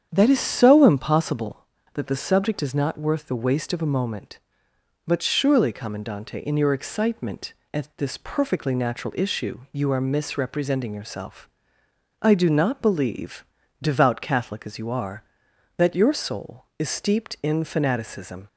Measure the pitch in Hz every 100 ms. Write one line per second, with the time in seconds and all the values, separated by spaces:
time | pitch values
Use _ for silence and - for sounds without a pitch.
0 | _ 170 226 269 - - 247 302 269 139
1 | - 156 - 120 107 - _ _ _ -
2 | 135 135 - 190 208 - 139 139 147 -
3 | 151 156 - 123 123 147 - 165 156 135
4 | 123 104 - - _ _ _ _ _ _
5 | - 170 - - 277 285 139 - 113 104
6 | 107 101 101 117 - 147 147 139 - -
7 | 226 220 113 - - _ _ - 139 -
8 | 139 - - - 277 - 139 127 120 120
9 | 113 - 196 - 107 - 127 143 143 131
10 | 131 147 147 - 131 147 139 131 120 104
11 | 107 - 98 - - _ _ _ _ _
12 | _ _ 220 196 175 151 190 285 220 170
13 | 127 - - - _ _ _ _ 151 135
14 | 131 117 - 131 - 107 107 - 113 127
15 | 98 107 _ _ _ _ _ - 175 175
16 | 233 302 - 107 - 120 _ _ 156 -
17 | - 214 - - 151 156 160 160 143 120
18 | 107 - 92 92 101